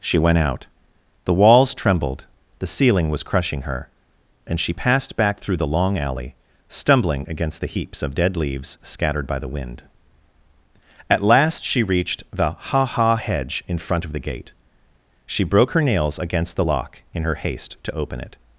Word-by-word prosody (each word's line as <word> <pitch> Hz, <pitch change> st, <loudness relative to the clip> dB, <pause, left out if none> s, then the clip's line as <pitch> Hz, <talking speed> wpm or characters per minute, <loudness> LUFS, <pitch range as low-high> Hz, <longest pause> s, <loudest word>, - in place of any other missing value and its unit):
She -, -, +1 dB
went 85 Hz, +1 st, +4 dB
out. 70 Hz, -6 st, -2 dB, 0.6 s
The 90 Hz, -, +2 dB
walls 120 Hz, +7 st, +7 dB
trembled, 80 Hz, -, -1 dB, 0.3 s
the -, -, -5 dB
ceiling 100 Hz, -, +4 dB
was 75 Hz, -1 st, -2 dB
crushing 85 Hz, -4 st, -1 dB
her, 65 Hz, -2 st, -7 dB, 0.6 s
and 85 Hz, -, -3 dB
she 85 Hz, +1 st, +2 dB
passed 125 Hz, +8 st, +1 dB
back 105 Hz, -2 st, +1 dB
through 95 Hz, -3 st, -3 dB
the 80 Hz, -, -1 dB
long 90 Hz, +6 st, 0 dB
alley, 65 Hz, -4 st, -6 dB, 0.3 s
stumbling 70 Hz, -1 st, +2 dB
against 80 Hz, -1 st, -4 dB
the -, -, -5 dB
heaps -, -, -5 dB
of 70 Hz, -, -4 dB
dead 90 Hz, +2 st, +1 dB
leaves 70 Hz, -4 st, -2 dB
scattered 75 Hz, -2 st, -1 dB
by -, -, -3 dB
the 65 Hz, -, -8 dB
wind. 65 Hz, -4 st, -9 dB, 1.3 s
At -, -, +4 dB
last 135 Hz, +10 st, +5 dB
she 125 Hz, -, +3 dB
reached 90 Hz, -3 st, -1 dB
the 75 Hz, -, 0 dB
ha 135 Hz, +9 st, 0 dB
ha 115 Hz, -2 st, +2 dB
hedge 75 Hz, -, -3 dB
in 85 Hz, -2 st, -3 dB
front 85 Hz, 0 st, -3 dB
of 75 Hz, -, -10 dB
the 75 Hz, -, -7 dB
gate; -, -, -9 dB, 0.7 s
she -, -, 0 dB
broke 100 Hz, +5 st, +4 dB
her 165 Hz, -, +3 dB
nails 90 Hz, -, +1 dB
against 85 Hz, -1 st, -2 dB
the 95 Hz, -, +1 dB
lock 75 Hz, -6 st, -3 dB
in 80 Hz, -, -4 dB
her 80 Hz, -2 st, -1 dB
haste -, -, -6 dB
to -, -, -6 dB
open 65 Hz, -, -6 dB
it. -, -, -13 dB
85 Hz, 180 wpm, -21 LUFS, 75-100 Hz, 1.3 s, walls